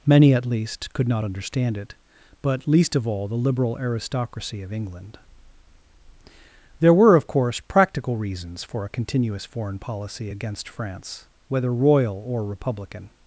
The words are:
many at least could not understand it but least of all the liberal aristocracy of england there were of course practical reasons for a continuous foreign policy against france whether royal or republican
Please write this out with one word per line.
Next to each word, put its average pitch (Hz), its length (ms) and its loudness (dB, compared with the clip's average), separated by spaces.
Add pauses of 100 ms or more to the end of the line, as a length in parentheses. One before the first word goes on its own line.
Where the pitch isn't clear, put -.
many 143 280 8
at 123 120 0
least 110 480 -6
could 127 140 0
not 113 180 0
understand 104 540 -4
it 101 180 -14 (460)
but 139 260 -2
least 160 280 4
of 120 120 0
all 101 200 -2
the 107 80 -6
liberal 123 440 0
aristocracy 120 800 -6
of 92 100 -12
england 98 460 -10 (1600)
there 165 140 8
were 196 240 8
of 139 100 2
course 123 320 0
practical 147 560 0
reasons 90 480 -6
for 104 220 -8
a 104 40 -12
continuous 113 560 -2
foreign 101 340 -8
policy 104 520 -10
against 101 400 -10
france 95 560 -12 (220)
whether 127 260 -2
royal 123 520 4
or 120 200 -4
republican 101 640 -8 (160)